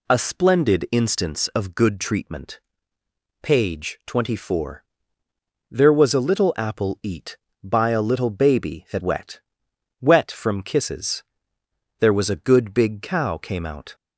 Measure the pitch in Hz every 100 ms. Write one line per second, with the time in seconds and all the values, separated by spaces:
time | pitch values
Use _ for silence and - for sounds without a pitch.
0 | _ 127 - - 185 180 127 92 - 120
1 | 117 - 85 76 - 117 98 - 113 98
2 | - 101 - 73 67 - _ _ _ _
3 | _ _ _ _ - 139 101 78 - -
4 | - 123 117 110 - 87 71 69 _ _
5 | _ _ _ _ _ _ _ 117 147 151
6 | 139 135 131 190 190 - 110 - 98 -
7 | 104 82 - - _ _ 98 113 113 113
8 | 107 123 123 98 139 123 80 82 _ 98
9 | 90 78 - - _ _ _ _ _ _
10 | 127 165 - - 113 101 95 147 - 71
11 | - - _ _ _ _ _ _ _ _
12 | 113 101 98 95 - 127 110 107 113 104
13 | - 180 123 82 - 92 82 73 - -
14 | _